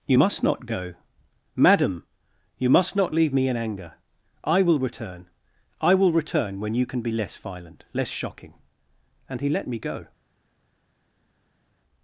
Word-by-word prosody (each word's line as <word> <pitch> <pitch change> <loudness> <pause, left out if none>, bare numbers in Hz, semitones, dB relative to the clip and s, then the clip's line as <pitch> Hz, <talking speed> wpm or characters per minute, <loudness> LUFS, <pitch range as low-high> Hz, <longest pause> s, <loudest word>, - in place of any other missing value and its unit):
You - - +4
must - - +4
not - - +1
go, 90 -1 -5 0.6
Madam! 90 -3 +5 0.5
You 125 - 0
must 185 +8 +5
not 195 -5 +1
leave 160 -3 +3
me 130 -1 +3
in 125 - 0
anger 105 -7 -5 0.5
I 180 +5 +4
will 165 -5 +4
return 95 -8 -6 0.5
I 185 - +5
will 190 -2 +5
return 145 -11 -1
when 105 +1 -3
you 125 +1 +1
can 125 -1 -4
be 115 0 -3
less 110 -2 -3
violent 90 -3 -12
less - - -1
shocking. - - -6 0.7
And - - -6
he 140 - 0
let 150 - -1
me 120 -2 -4
go. - - -7
125 Hz, 155 wpm, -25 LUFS, 100-155 Hz, 0.7 s, Madam